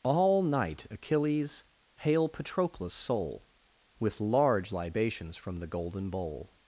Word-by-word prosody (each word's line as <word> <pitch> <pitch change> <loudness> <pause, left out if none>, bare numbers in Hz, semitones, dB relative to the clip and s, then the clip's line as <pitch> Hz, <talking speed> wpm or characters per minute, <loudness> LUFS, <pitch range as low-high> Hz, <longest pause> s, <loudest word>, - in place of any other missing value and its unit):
All 185 +9 +6
night 135 - 0
Achilles 150 +5 0 0.3
hail 160 +1 +3
Patroclus' 160 - -3
soul, - - -2 0.5
With 105 -1 -1
large 105 -4 +4
libations 85 0 -2
from 90 -1 -8
the 85 0 -8
golden 85 +4 -5
bowl. 90 -5 -6
110 Hz, 115 wpm, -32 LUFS, -, 0.5 s, All